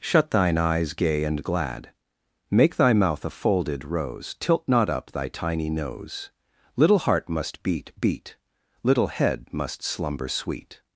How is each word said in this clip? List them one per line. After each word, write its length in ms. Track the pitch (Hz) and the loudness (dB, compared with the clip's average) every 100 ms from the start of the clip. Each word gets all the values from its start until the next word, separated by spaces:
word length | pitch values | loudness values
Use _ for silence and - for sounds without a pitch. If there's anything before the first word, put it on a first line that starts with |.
Shut 280 | - 170 - | 4 2 4
thine 260 | 107 90 82 | 2 2 2
eyes 360 | 82 82 80 | 2 0 -2
gay 300 | - 85 76 | 0 0 0
and 200 | 76 76 | -2 -2
glad; 480 | - 87 71 57 - _ _ _ _ _ _ | -2 -2 -4 -8 -14 _ _ _ _ _ _
Make 260 | 104 160 | 4 4
thy 160 | - 131 | 6 4
mouth 320 | 110 92 78 | 6 2 0
a 60 | 82 | -6
folded 560 | - 117 95 76 71 | -2 0 0 0 -6
rose, 500 | 69 85 69 55 - - | -4 -4 -4 -8 -12 -8
Tilt 240 | - 165 - | 0 0 2
not 220 | 123 101 | 2 2
up 220 | 69 - | -2 -4
thy 180 | 71 67 | -6 -6
tiny 400 | - 85 82 78 | -4 -2 -2 -2
nose! 600 | 78 71 55 - - - _ _ _ _ | -2 -4 -8 -12 -14 -14 _ _ _ _
Little 240 | - 165 202 | 2 4 4
heart 300 | - 87 - | 4 0 0
must 320 | 80 76 - | -4 -4 -6
beat, 300 | 95 80 - - | -4 -4 -6 -2
beat, 340 | 110 71 - - _ _ _ _ | -2 -2 -10 -20 _ _ _ _
Little 240 | 120 135 95 | 2 2 2
head 380 | - 127 62 62 | 0 0 0 -6
must 300 | 76 71 - | -6 -6 -6
slumber 440 | - - 78 69 65 | -8 -4 -4 -4 -6
sweet. 540 | - - 71 _ - _ | -6 -6 -8 _ -20 _